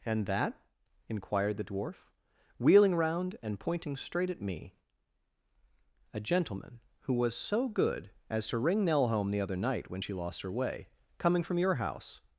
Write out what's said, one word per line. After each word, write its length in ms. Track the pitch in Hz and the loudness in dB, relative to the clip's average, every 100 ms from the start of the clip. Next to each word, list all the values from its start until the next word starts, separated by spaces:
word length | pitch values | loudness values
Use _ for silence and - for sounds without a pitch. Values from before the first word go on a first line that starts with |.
'And 200 | 117 110 | 0 -2
that?' 340 | 101 101 165 - _ _ _ _ - | 0 0 0 -4 _ _ _ _ -8
inquired 480 | 110 - 101 101 107 | -8 -2 0 0 -2
the 80 | |
dwarf, 460 | 101 98 127 190 _ _ _ _ _ _ | -4 -4 -4 -8 _ _ _ _ _ _
wheeling 360 | 123 196 202 | 8 8 8
round 420 | 170 160 170 185 - | 4 0 0 -4 -4
and 180 | 110 104 | -4 -4
pointing 380 | - 170 151 139 | -2 -4 -4 -8
straight 340 | - 170 180 | -6 -4 -2
at 100 | - | -2
me. 360 | 98 87 92 _ _ _ _ _ _ _ _ _ _ _ _ _ _ | -4 -4 -8 _ _ _ _ _ _ _ _ _ _ _ _ _ _
'A 80 | 107 | -8
gentleman 600 | 104 180 175 98 - 120 _ _ | 0 0 0 -6 -8 -18 _ _
who 120 | - | -2
was 220 | 123 120 | 0 2
so 340 | - - 220 262 | -2 -2 0 0
good 420 | 208 127 64 92 - _ | 2 2 0 -8 -20 _
as 180 | 110 - | -4 0
to 100 | 120 | 0
ring 260 | 139 208 | 2 2
Nell 240 | 185 151 120 | 2 4 4
home 240 | 110 98 | 2 2
the 100 | 101 | 0
other 160 | 95 92 | 0 0
night 320 | 117 110 - | 0 -2 -4
when 120 | 92 | -6
she 140 | - | -4
lost 280 | 95 87 - | -4 -4 -6
her 80 | 95 | -6
way, 380 | 107 123 65 - _ _ _ | -4 -4 -6 -12 _ _ _
coming 240 | 175 180 | 2 2
from 160 | - 175 | 2 0
your 160 | 185 | 0
house. 480 | 139 92 - - - _ | 0 -2 -4 -12 -16 _